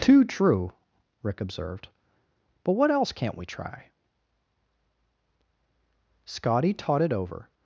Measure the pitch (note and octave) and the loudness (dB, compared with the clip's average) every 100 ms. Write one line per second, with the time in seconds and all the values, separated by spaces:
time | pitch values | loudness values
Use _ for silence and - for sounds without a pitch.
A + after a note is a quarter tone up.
0 | - C#4 A3+ - F#3+ G2+ F2 - _ _ | 8 8 6 2 2 2 -2 -10 _ _
1 | _ _ G#2+ G2 F#2+ - E2+ F#2 - _ | _ _ -8 -6 -8 -6 -10 -10 -16 _
2 | _ _ _ _ _ _ - G3+ D4 C#4+ | _ _ _ _ _ _ -4 2 2 2
3 | - - A2+ - F2+ - F2+ - - _ | -2 -2 -6 -6 -12 -10 -12 -14 -20 _
4 | _ _ _ _ _ _ _ _ _ _ | _ _ _ _ _ _ _ _ _ _
5 | _ _ _ _ _ _ _ _ _ _ | _ _ _ _ _ _ _ _ _ _
6 | _ _ - - B2 A#2 E3+ G3+ - C#3+ | _ _ -18 -6 -2 0 0 -2 -2 0
7 | E3 G#2+ F2+ - - _ | 0 -2 -4 -10 -18 _